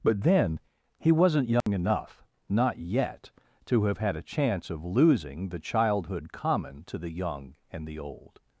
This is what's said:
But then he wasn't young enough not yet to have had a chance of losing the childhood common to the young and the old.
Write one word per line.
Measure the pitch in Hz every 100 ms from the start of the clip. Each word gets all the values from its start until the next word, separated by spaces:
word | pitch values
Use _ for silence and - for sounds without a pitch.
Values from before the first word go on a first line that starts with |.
But | 117 107
then | 123 190 95 80 _ _ _ _
he | 160
wasn't | 160 180 151 120
young | 117 104
enough | 98 90 98 - - - _ _
not | 104 123 90
yet | 85 117 - - - _ _ _
to | - 120
have | 101 98
had | 107 82
a |
chance | - - 139 95 -
of | 80
losing | 85 101 165 120 71 71 92
the | 82
childhood | - 113 113 104 82 90 80
common | - 156 135 69 69
to | 82 87
the | 85
young | 82 90 71 67 71 _
and | 85 78
the | 78
old. | 73 65 - - _ _